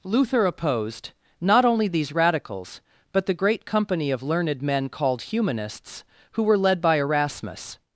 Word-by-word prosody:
Luther 235 +2 +2
opposed, 120 -11 -3 0.3
not 205 +8 +5
only 230 -3 +3
these 160 -6 -2
radicals, 150 - -1 0.3
but 195 -1 0
the 190 - +2
great 200 +4 0
company 190 -9 -1
of 130 -2 -3
learned 155 -2 -1
men 140 -1 -1
called 130 -5 -2
Humanists, 125 - -4 0.3
who 225 - -1
were 215 -1 +4
led 190 -2 +2
by 165 -2 +4
Erasmus. 145 0 -3
165 Hz, 150 wpm, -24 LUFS, 140-200 Hz, 0.3 s, not